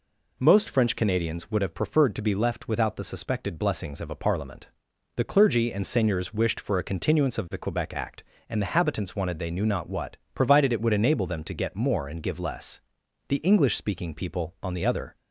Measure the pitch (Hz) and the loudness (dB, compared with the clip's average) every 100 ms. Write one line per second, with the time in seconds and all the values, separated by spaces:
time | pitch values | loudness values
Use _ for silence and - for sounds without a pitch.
0 | _ _ _ _ 131 208 - - 120 - | _ _ _ _ 6 6 4 2 2 2
1 | 104 92 82 82 - 107 95 - 110 156 | 2 2 0 -6 -2 -2 -2 -2 0 4
2 | 135 101 107 98 117 - - 110 110 - | 4 2 0 0 0 -2 -4 0 0 0
3 | 98 104 - 127 - 82 104 95 76 71 | -4 -4 -4 -4 -4 -2 0 0 -4 -6
4 | 78 78 113 87 67 - - _ _ _ | -8 -2 0 0 -4 -12 -20 _ _ _
5 | _ - 120 196 208 120 117 98 98 120 | _ -6 0 4 4 4 0 -2 0 2
6 | 110 92 92 101 113 - - 95 - 95 | 2 2 -2 0 0 0 -2 -2 0 -2
7 | - 160 139 - 90 95 - 87 78 71 | 2 2 2 -2 -4 -6 -4 -4 -4 -6
8 | 65 - _ _ _ 110 95 165 156 - | -8 -12 _ _ _ -4 0 0 0 -2
9 | 95 - 92 82 85 87 107 95 87 92 | -4 -2 -4 -2 -4 -2 0 -2 -4 -6
10 | 71 - _ - 123 143 139 113 113 104 | -6 -12 _ -2 4 4 4 0 2 2
11 | 117 147 90 82 78 80 87 98 131 95 | 2 2 0 -4 -6 -4 -4 -2 0 0
12 | 71 82 85 80 82 62 - - _ _ | -2 -4 -4 -4 -6 -4 -6 -6 _ _
13 | _ _ _ 143 170 202 135 - - 95 | _ _ _ -2 2 4 4 2 -2 -4
14 | 85 76 87 90 85 _ 92 90 98 95 | -6 -4 -4 -2 -4 _ -6 -2 -2 -2
15 | 65 _ _ | -8 _ _